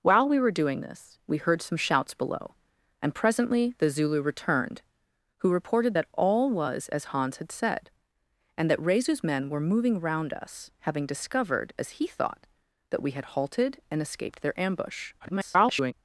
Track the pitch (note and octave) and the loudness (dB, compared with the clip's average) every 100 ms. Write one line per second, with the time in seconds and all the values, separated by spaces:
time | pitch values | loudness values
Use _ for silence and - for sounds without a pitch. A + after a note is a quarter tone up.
0 | F#3 G3+ C#4 C#4+ B3 E3+ D3 C3+ - - | 8 6 6 4 2 2 0 -2 -8 -14
1 | - - - D3+ - E3 - E3 - C#3+ | -18 -20 -4 -2 2 0 0 -4 2 2
2 | - - C#3 - - _ _ _ _ _ | 2 -6 -4 -4 -8 _ _ _ _ _
3 | D3 - A3 A3+ A#3+ A#3+ A#3+ - D#3 C#3 | -4 2 2 2 0 2 0 2 0 2
4 | D3+ D3+ C#3+ - - C#3 - - _ _ | 0 0 -2 -2 0 0 0 -8 _ _
5 | _ _ _ _ F#3 F3+ - A3+ A#3+ F3+ | _ _ _ _ 0 0 0 0 2 0
6 | - - F#3 A3 C4+ G3+ C#3+ C3 - D3 | -2 0 2 4 2 0 -2 -4 -4 -6
7 | - C#3 C3 - E3 - A3+ - - _ | -2 -2 -2 -4 -12 -4 -2 -2 -8 _
8 | _ _ _ _ _ - D#3+ D3+ E3 G#3 | _ _ _ _ _ -2 2 2 4 2
9 | C4 D4+ D#3+ C3+ C#3 D3 D#3 A3 A#3+ G#3 | 2 0 0 -2 -2 -2 0 2 2 0
10 | D#3+ D#3 D#3 - - - - _ - D3+ | 0 -2 -2 -6 -12 -16 -18 _ -4 -2
11 | C#3+ C#3+ - C4 G#3+ B2+ - - - - | -4 -6 -2 -2 0 -2 -2 -6 -8 -4
12 | E4+ - - - _ _ _ _ _ - | -6 -2 -4 -4 _ _ _ _ _ -4
13 | C#3+ C3+ - C#3 C#3 - C4 - _ D#3 | -4 -6 -6 -4 -2 0 -2 -2 _ -4
14 | D3+ - - - D3 - F#3+ F#3 - - | -4 -6 -8 -4 -4 -2 -2 -2 -6 -8
15 | - - - F#3+ - F3+ A#3 - C3 - | -14 -16 -6 -6 2 4 4 4 -2 -2